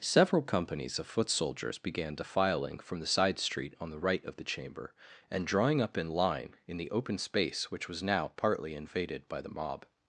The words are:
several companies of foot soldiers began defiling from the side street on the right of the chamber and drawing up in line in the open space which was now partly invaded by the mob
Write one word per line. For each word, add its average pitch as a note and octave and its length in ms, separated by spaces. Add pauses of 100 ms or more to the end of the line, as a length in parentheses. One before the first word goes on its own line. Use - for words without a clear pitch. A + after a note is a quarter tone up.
several F#3 380
companies D2+ 560
of D#2 80
foot - 240
soldiers - 480
began D#2+ 380
defiling D2+ 640
from - 200
the D#2+ 60
side F#2+ 320
street - 420
on E2 120
the D#2 80
right F#2 260
of D2+ 140
the D#2+ 80
chamber - 480 (360)
and F#2 160
drawing A#2+ 360
up - 160
in E2 100
line D#2+ 460 (120)
in E2+ 120
the E2 120
open A2 280
space - 520
which F2 200
was E2+ 120
now F#2 360
partly D#2+ 360
invaded D2+ 540
by C#2 140
the - 80
mob D2 340 (240)